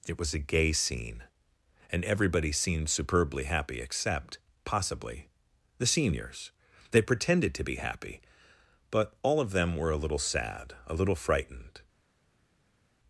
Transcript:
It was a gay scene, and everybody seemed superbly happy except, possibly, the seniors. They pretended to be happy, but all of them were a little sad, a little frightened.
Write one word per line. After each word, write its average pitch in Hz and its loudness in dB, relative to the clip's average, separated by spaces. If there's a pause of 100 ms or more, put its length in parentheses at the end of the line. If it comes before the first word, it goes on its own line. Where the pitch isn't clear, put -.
It 82 -4
was 80 -2
a 78 -2
gay 80 2
scene, 57 -4 (680)
and 87 -2
everybody 87 2
seemed 80 0
superbly 73 0
happy 69 -4
except, - -6 (260)
possibly, - -4 (480)
the 123 -2
seniors. 85 0 (420)
They 113 10
pretended 131 2
to - -4
be 65 -2
happy, 55 -8 (720)
but 107 2
all 151 4
of 110 -2
them 87 2
were 80 2
a 76 2
little 76 0
sad, 57 -4 (140)
a 80 -4
little 92 2
frightened. - -2 (1300)